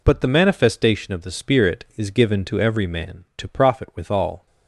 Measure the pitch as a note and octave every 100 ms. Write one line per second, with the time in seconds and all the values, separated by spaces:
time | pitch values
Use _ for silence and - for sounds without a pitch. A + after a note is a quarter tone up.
0 | - C#3+ C3 D3 G3 - A#2 - A#2 G#2
1 | - F#2 F#2 - - C3+ G2 - - -
2 | G2+ G2+ A2+ G2+ F#2 G2+ A2+ A2 F#2 E2
3 | E2 F#2 _ - G2 - C3+ A#2+ - -
4 | F2 G2+ E2+ E2+ _ _